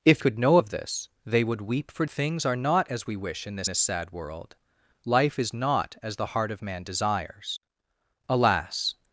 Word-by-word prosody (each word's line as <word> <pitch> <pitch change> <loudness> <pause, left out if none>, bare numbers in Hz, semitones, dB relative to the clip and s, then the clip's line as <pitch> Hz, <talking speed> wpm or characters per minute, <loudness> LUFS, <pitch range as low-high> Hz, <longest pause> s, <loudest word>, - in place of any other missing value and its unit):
If 160 -1 +8
could 125 -5 0
know 140 +8 +7
of 145 -12 +7
this - - -5 0.2
they 115 +1 +3
would 115 -1 -2
weep 125 +8 -4
for 165 - -1
things 150 +2 -2
are 125 -1 +2
not 150 +7 +2
as 120 -5 -5
we 110 - -5
wish 100 0 -7
in 100 -1 -9
this 95 0 0
this 95 - 0
sad 85 0 +2
world, 85 -1 -11 0.5
life 130 +5 +3
is 120 -4 -1
not 135 +4 0
as 110 -2 -6
the 110 - -3
heart 110 0 -2
of 105 -2 -8
man 95 -3 -7
desires, 100 -2 -3 0.7
alas 125 -3 +2
115 Hz, 195 wpm, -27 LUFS, 100-135 Hz, 0.7 s, If